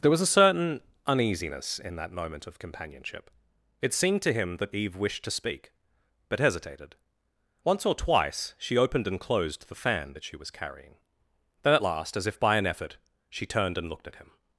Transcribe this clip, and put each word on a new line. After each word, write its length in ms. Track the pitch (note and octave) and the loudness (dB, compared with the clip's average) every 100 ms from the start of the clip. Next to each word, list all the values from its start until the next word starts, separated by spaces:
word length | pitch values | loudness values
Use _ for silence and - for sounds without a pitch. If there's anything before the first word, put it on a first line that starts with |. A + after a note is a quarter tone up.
There 100 | D3 | 6
was 100 | D#3+ | 4
a 180 | F#3 - | 4 8
certain 420 | G3 E3+ E3+ C#3 - _ | 8 6 -2 -2 -10 _
uneasiness 720 | - C3+ A2+ F2 E2 C#2 - - | 0 2 2 0 -4 -6 -8 -8
in 160 | F#2 E2+ | -8 -8
that 140 | E2 | -8
moment 360 | F2 E2 D2+ - | -6 -8 -8 -14
of 100 | - | -14
companionship. 720 | F2 - D#2+ C2+ - - - _ _ _ _ _ | -14 -10 -12 -12 -12 -12 -18 _ _ _ _ _
It 100 | - | -2
seemed 300 | - F#3 G3+ | 2 2 2
to 100 | F3 | 2
him 240 | A#2 F2+ F2 | 0 -2 -2
that 160 | G2+ | -4
Eve 220 | G2+ G#2 | -2 -4
wished 280 | F#2 G2+ - | 0 -2 -2
to 60 | - | -6
speak, 400 | - A#2 C#2+ - _ _ _ _ _ _ | -4 -6 -8 -14 _ _ _ _ _ _
but 120 | G#2 | 2
hesitated. 560 | C#3+ F2 - C#2 C#2+ - _ _ _ _ _ _ | 2 0 -10 -14 -18 -20 _ _ _ _ _ _
Once 220 | E3 G3 | 0 0
or 80 | G#3+ | 0
twice 640 | D#3 - C3+ D2 - - - | -2 4 4 4 -4 -10 -10
she 200 | - A#2+ | 0 2
opened 300 | C3 C3+ G2+ | 4 2 -2
and 120 | F#2 | -4
closed 500 | - A2+ E2 - - | 0 0 0 -4 -14
the 60 | |
fan 400 | - B2+ G2 C#2 | -4 -2 -2 -4
that 100 | C#2 | -12
she 140 | - C#2+ | -14 -14
was 140 | D2+ | -16
carrying, 440 | - D2+ C#2 C#2+ - _ _ _ _ _ _ | -10 -10 -10 -20 -20 _ _ _ _ _ _
then 100 | D3 | 4
at 100 | D3+ | 4
last, 340 | F#2+ D#2+ D#2+ | 4 0 -4
as 120 | G#2+ F#2 | -2 -4
if 120 | - | 2
by 180 | A2 G#2+ | 4 4
an 100 | F#2+ | 2
effort, 320 | E2 E2 - _ _ _ | -2 -8 -12 _ _ _
she 160 | - G#2 | -10 -2
turned 320 | A2+ F#2+ F2 | 0 0 -2
and 100 | E2 | -6
looked 200 | D#2 - | -10 -12
at 80 | - | -18
him. 160 | C2+ _ _ | -20 _ _